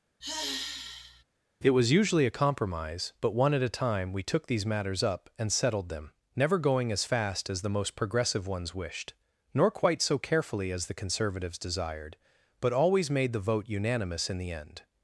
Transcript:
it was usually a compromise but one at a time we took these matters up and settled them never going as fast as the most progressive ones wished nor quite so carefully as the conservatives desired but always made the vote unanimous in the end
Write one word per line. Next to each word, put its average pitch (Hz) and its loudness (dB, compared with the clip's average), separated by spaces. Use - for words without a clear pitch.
it 139 6
was 127 6
usually 175 6
a 110 0
compromise 90 -2
but 110 0
one 139 4
at 135 2
a 123 -2
time 98 -2
we 98 -4
took - -2
these 104 0
matters 104 -2
up 98 -2
and 107 0
settled 104 0
them 78 -10
never 156 2
going 131 2
as 101 -2
fast 104 -2
as 92 -4
the 101 0
most 101 -2
progressive 113 0
ones 90 -4
wished - -8
nor 170 6
quite 175 2
so 147 2
carefully 104 0
as 90 -2
the - -8
conservatives 95 -4
desired 80 -6
but 123 2
always 165 4
made 131 2
the 104 -2
vote 107 2
unanimous 101 -2
in 95 -2
the 90 -4
end 78 -10